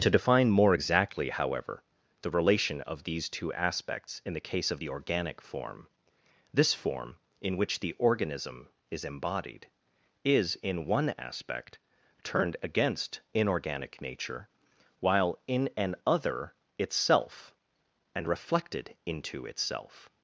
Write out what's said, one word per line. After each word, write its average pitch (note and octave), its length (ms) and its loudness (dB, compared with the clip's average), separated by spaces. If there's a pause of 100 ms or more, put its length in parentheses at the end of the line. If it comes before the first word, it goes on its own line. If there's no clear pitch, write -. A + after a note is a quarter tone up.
To - 80 4
define B2 400 6
more G2+ 240 8
exactly, E2+ 580 2
however, C2 540 -4 (380)
the E2+ 100 -4
relation E2+ 520 2
of D2 200 -8
these E2 260 -4
two - 240 -6
aspects - 720 -4
in F#2 80 -6
the D#2 140 -6
case F2+ 240 -2
of D#2 80 -4
the C#2+ 140 -6
organic D#2+ 500 -4
form, A1 460 -10 (680)
this - 220 4
form, B1 400 -4 (260)
in F#2 160 -2
which G2 220 -2
the E2 180 -6
organism D2+ 680 -2 (240)
is D#2+ 140 -6
embodied, C#2+ 640 -6 (540)
is B2 380 2
in F2+ 240 -2
one C3 320 0
aspect - 640 -10 (440)
turned F2+ 380 0
against G#2+ 600 -2 (120)
inorganic D#2+ 680 0
nature, B1+ 500 -10 (520)
while F#2 460 4
in B2+ 320 0
an F#2 160 0 (100)
other F2+ 480 0 (240)
itself - 800 0 (600)
and E2+ 140 -2
reflected - 680 -2 (100)
into D2 400 -6
itself. - 680 -8 (120)